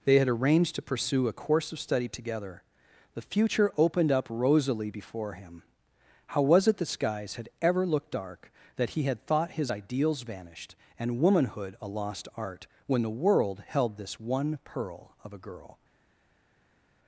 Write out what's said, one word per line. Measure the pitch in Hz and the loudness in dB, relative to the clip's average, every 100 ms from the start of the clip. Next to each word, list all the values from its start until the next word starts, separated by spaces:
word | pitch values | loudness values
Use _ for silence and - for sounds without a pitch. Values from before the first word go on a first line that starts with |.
They | - 139 | 6 4
had | 131 | 4
arranged | 117 135 160 175 | 2 4 4 4
to | - | -2
pursue | - 123 - 135 123 | -6 -4 0 0 0
a | |
course | - - 156 - | -2 0 0 0
of | 160 | -12
study | - 131 120 | -2 -2 -2
together. | - 117 113 98 90 _ _ _ _ _ | -6 -6 -6 -8 -14 _ _ _ _ _
The | - | -14
future | - 202 220 - 202 - | -4 0 2 2 2 4
opened | 165 180 160 | 2 4 2
up | 135 - | 2 0
rosily | 117 127 151 135 110 107 | 0 4 4 2 -2 -4
before | 104 - 117 107 | -8 -10 -8 -8
him. | 95 95 85 _ _ _ _ _ _ - | -10 -14 -18 _ _ _ _ _ _ -4
How | 147 | 0
was | 139 175 196 | 6 6 6
it | 208 | 0
the | 165 | -4
skies | - 117 107 104 - | -2 -2 -4 -8 -10
had | 113 _ | -12 _
ever | 165 180 185 | 0 2 2
looked | 151 _ | 0 _
dark, | 110 95 90 - _ - - | -8 -6 -14 -20 _ -16 -4
that | 123 | -2
he | 160 | 0
had | 139 117 - | -2 -2 0
thought | 156 165 | 0 0
his | - 127 | -4 -4
ideals | 104 98 127 151 143 | -4 -4 0 0 0
vanished, | 117 95 90 85 - - _ - | -8 -12 -12 -16 -18 -20 _ -6
and | 117 120 | -4 2
womanhood | 170 190 123 - 98 95 | 4 4 2 -2 -10 -8
a | 104 | -8
lost | 104 104 104 - | -6 -6 -6 -12
art | - 104 90 - _ - | -8 -8 -10 -18 _ -2
when | 127 | 0
the | 113 | 0
world | 113 180 180 104 98 - | 0 2 2 0 -4 -4
held | 147 120 104 | 0 0 -4
this | 98 - | -12 -10
one | 113 131 147 151 | -4 -2 -2 -4
pearl | - 135 98 85 - _ | -8 -8 -8 -10 -18 _
of | 104 | -16
a | 98 | -14
girl? | 98 - - - _ _ _ _ _ _ _ _ _ _ _ _ | -14 -14 -16 -20 _ _ _ _ _ _ _ _ _ _ _ _